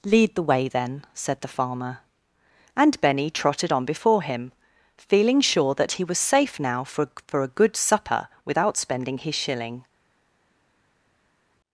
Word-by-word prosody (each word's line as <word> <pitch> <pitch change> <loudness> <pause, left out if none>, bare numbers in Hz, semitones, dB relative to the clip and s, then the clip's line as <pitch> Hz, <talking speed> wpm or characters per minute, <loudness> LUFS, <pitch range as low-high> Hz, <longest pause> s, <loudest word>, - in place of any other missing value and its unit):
"Lead 220 +1 +5
the 180 - -2
way, 130 -4 +2
then," 130 +2 -5
said 140 - -5
the 135 - -10
farmer; 125 0 -5 0.8
and 285 0 +4
Benny 140 +1 +2
trotted 150 +2 -1
on 130 -4 +1
before 200 - +2
him, 125 -3 -7 0.5
feeling 230 +8 +4
sure 140 - +3
that - - 0
he 185 - -3
was 180 -1 -3
safe 275 - +3
now 125 -2 -3
for 150 -2 -4 0.2
for 145 -2 -1
a 130 -1 -6
good 215 0 +3
supper 215 0 +1 0.2
without - - 0
spending 130 +1 -3
his 155 +3 -7
shilling. 120 -3 -4
145 Hz, 150 wpm, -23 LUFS, 130-200 Hz, 0.8 s, Lead